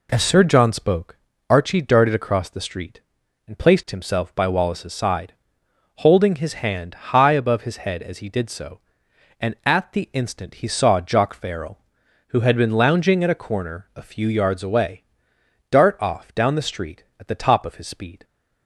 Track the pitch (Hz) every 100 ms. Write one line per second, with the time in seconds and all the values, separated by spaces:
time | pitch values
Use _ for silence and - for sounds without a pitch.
0 | _ 123 - 180 175 135 117 - - 87
1 | - _ _ _ _ 131 - 190 135 120
2 | 113 107 - 98 90 95 - 95 82 -
3 | _ _ _ _ - 107 170 180 - 95
4 | - 95 90 - 92 92 87 87 87 -
5 | 104 87 85 _ _ _ _ _ _ _
6 | 156 185 202 151 156 - 110 95 87 -
7 | - 127 139 151 123 117 - - 101 90
8 | - 92 101 123 117 - - - _ _
9 | _ _ _ _ 117 - 139 170 - 202
10 | - 135 120 - 92 - 117 - 123 95
11 | 87 113 101 - 90 85 76 - _ _
12 | _ _ _ 123 120 120 117 110 123 175
13 | 165 185 175 165 - 104 87 85 - -
14 | - - 110 107 95 95 98 113 101 92
15 | _ _ _ _ _ _ _ 131 196 -
16 | 101 - - - 120 151 - - 82 -
17 | _ _ - 107 - 123 - - 87 -
18 | 87 90 _ _ _ _